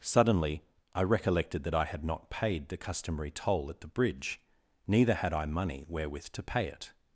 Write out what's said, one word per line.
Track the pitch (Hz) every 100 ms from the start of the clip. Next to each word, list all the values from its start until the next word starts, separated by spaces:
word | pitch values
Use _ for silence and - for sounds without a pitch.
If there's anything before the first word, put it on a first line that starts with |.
Suddenly | - 120 113 95 78 76 _ _ _
I | 92
recollected | 95 90 104 87 80 85
that | 76
I | 80
had | 78 76
not | 76 80 -
paid | - 113 85 69
the | 90
customary | - 87 - 76 73
toll | - - 92 71
at | 71
the | 80
bridge; | - 120 67 - - _ _ _ _ -
neither | 107 120
had | 104 90
I | 80
money | 76 80 92 67 73
wherewith | 82 76 71 -
to | -
pay | - 135 87
it. | 71 - _ _